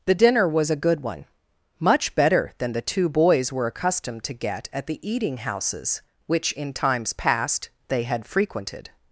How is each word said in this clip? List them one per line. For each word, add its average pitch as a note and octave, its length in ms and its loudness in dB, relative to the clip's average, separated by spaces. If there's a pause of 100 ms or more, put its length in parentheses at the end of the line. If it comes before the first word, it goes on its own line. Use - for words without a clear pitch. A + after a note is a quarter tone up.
The F#3+ 100 4
dinner A3 340 6
was D#3 220 2
a D#3 60 2
good D#3 260 2
one, F2+ 240 -6 (520)
much G#3 380 2
better E3+ 420 2
than B2 140 -4
the A#2 100 -2
two F3+ 260 0
boys D3+ 440 4
were C3 140 -2
accustomed A#2 580 -4
to C#3 100 -8
get G#2+ 380 -6
at C#3 140 -6
the D#3+ 220 -6
eating G#3+ 300 -4
houses G2+ 640 -6 (280)
which E3 220 0
in C#3+ 200 -6
times B2+ 400 -2
past - 580 -2 (180)
they B2+ 140 0
had A#2+ 240 -4
frequented. - 640 -4 (220)